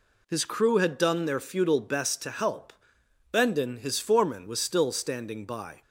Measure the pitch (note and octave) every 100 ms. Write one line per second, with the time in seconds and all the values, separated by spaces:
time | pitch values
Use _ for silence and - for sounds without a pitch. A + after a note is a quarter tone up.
0 | _ _ _ E3 - - A3+ A3 F3+ C#3
1 | E3+ E3+ D#3+ C3+ - F#3 F3 C#3+ G#2 C#3+
2 | C3 - C#3 - G#3+ - - _ _ _
3 | _ _ _ G#3+ B3 D3+ B2 A#2+ C3+ -
4 | - A3+ F#3 G2+ F#2 A#2 - F3 C#3 -
5 | - B2 A2+ A2 G#2 A#2 F2+ C#2+ _